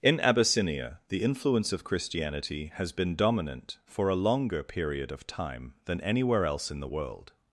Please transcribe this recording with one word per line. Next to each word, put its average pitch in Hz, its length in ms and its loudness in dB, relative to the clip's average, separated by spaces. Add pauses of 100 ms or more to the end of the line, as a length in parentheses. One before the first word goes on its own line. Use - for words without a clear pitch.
In 147 160 4
Abyssinia, 92 800 2 (100)
the 95 120 0
influence 123 500 2
of 92 120 -4
Christianity 76 880 -4
has 87 180 -4
been 90 240 0
dominant 85 720 0
for 98 240 0
a 95 60 4
longer 101 480 2
period 71 480 -4
of - 160 -10
time 64 480 -8 (100)
than 87 160 -2
anywhere 113 420 2
else 73 280 -2
in 73 80 -6
the 69 80 -6
world. 65 480 -6 (200)